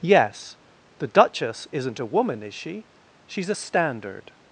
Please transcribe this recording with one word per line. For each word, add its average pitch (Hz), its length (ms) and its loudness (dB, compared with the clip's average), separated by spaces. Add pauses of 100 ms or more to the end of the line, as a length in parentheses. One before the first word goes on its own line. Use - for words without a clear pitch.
"Yes, 165 560 2 (400)
the 143 100 -6
Duchess - 640 2
isn't 131 280 -4
a 123 60 -4
woman, 139 360 -2
is 104 120 -12
she? 196 320 -12 (400)
She's 185 240 -6
a 208 60 -2
standard." 110 800 -4 (200)